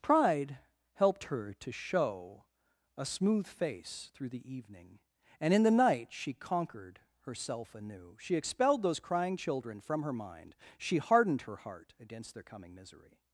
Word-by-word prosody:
Pride 145 - +4 0.3
helped 195 -1 +3
her 110 -8 -6
to - - -11
show 90 -2 -3 0.5
a 135 - -6
smooth 200 +6 +1
face 150 - -6
through 130 -3 -9
the 125 +1 -12
evening, 100 -6 -15 0.4
and 160 +4 +3
in 215 +2 +7
the 220 - +7
night 225 - +5
she 140 - -6
conquered 120 - -5 0.2
herself 115 - -8
anew. 105 -3 -15
She 175 +6 -1
expelled 255 - +2
those 170 -6 +1
crying 180 +1 -1
children 120 - -5
from 155 +8 -3
her 150 -3 -4
mind; 95 -8 -11 0.2
she 175 - 0
hardened 185 - +5
her - - -11
heart - - -15
against 115 -1 -14
their - - -15
coming 95 -5 -17
misery. 95 -7 -22
135 Hz, 160 wpm, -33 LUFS, -, 0.5 s, in